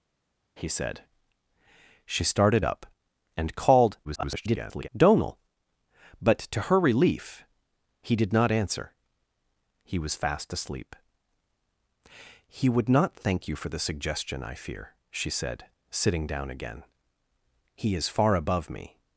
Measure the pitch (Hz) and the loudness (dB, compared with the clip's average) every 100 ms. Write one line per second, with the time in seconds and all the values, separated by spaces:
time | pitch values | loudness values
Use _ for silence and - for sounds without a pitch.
0 | _ _ _ _ _ - 82 - 64 - | _ _ _ _ _ -10 -8 -4 -6 -8
1 | _ _ _ _ _ _ _ _ - _ | _ _ _ _ _ _ _ _ -20 _
2 | - - - - 104 110 73 - - _ | -8 -4 -2 4 4 6 2 -4 -12 _
3 | _ _ _ - 80 - - 127 117 - | _ _ _ -6 -6 -2 4 6 6 0
4 | 76 76 73 73 - 113 53 71 - 110 | -12 -8 -6 -6 -2 -2 -2 -8 -8 4
5 | 175 208 85 - _ _ _ _ _ _ | 6 6 2 -6 _ _ _ _ _ _
6 | - - 113 107 - 107 - 190 165 113 | -20 0 2 2 0 -6 2 4 4 4
7 | 175 80 - - _ _ _ _ _ _ | 4 2 -8 -20 _ _ _ _ _ _
8 | - 113 104 113 117 110 98 - - _ | -2 0 2 2 2 2 0 -6 -10 _
9 | _ _ _ _ _ _ _ _ _ 92 | _ _ _ _ _ _ _ _ _ -4
10 | 76 - 73 73 - 87 - 67 - - | -4 -4 -4 -4 -8 -10 -8 -10 -12 -20
11 | _ _ _ _ _ _ _ _ _ _ | _ _ _ _ _ _ _ _ _ _
12 | _ - - - _ - 131 120 117 131 | _ -20 -20 -20 _ 0 2 2 4 4
13 | 185 - 107 90 - 76 82 78 - 76 | 4 -2 -2 -2 -4 -8 -6 -6 -6 -6
14 | 76 73 - 65 60 69 - 50 50 _ | -6 -6 -6 -8 -8 -10 -12 -12 -14 _
15 | _ - - - 64 60 - _ _ - | _ -8 -6 -4 -6 -8 -14 _ _ -2
16 | 107 85 73 73 67 65 60 58 - _ | 0 0 -4 -6 -6 -8 -12 -12 -20 _
17 | _ _ _ _ _ _ _ - 113 90 | _ _ _ _ _ _ _ -4 -2 -2
18 | - - 110 92 78 90 80 60 50 _ | -2 0 2 2 0 -2 -4 -12 -14 _
19 | _ | _